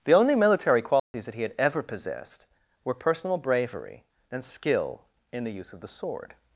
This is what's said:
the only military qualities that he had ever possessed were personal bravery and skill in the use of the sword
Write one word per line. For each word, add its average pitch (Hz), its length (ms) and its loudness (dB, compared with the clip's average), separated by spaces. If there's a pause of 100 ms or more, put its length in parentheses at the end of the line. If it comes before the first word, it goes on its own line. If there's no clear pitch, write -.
the 147 80 6
only 240 200 6
military 202 480 4
qualities 123 440 0
that 110 100 -10
he 117 80 -4
had 107 160 -6
ever 143 240 0
possessed 87 640 -10 (360)
were 127 120 -4
personal 165 420 -2
bravery 123 680 -2 (280)
and 127 120 -8
skill 95 600 -2 (280)
in 123 120 -8
the 113 80 -6
use 95 220 -12
of 87 80 -18
the - 60 -14
sword - 480 -10 (200)